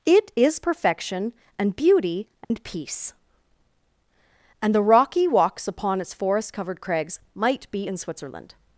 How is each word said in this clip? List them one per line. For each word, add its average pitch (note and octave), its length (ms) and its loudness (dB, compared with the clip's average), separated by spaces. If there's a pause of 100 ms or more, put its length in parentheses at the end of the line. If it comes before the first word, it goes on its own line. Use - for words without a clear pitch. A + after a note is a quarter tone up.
It G4+ 300 4
is C#4+ 220 4
perfection, G3+ 760 -4 (260)
and G3+ 160 0
beauty, A3 520 2 (140)
and - 220 -10
peace; - 500 -12 (1500)
and G#3+ 140 0
the G#3+ 80 4
rocky B3 460 4
walks G3 400 2
upon F#3+ 340 -2
its E3+ 100 -10
forest G3+ 400 -2
covered F3+ 300 -10
crags D#3+ 380 -4 (160)
might A#3 340 -4
be G3+ 180 -6
in F#3+ 120 -6
Switzerland. - 580 -12 (240)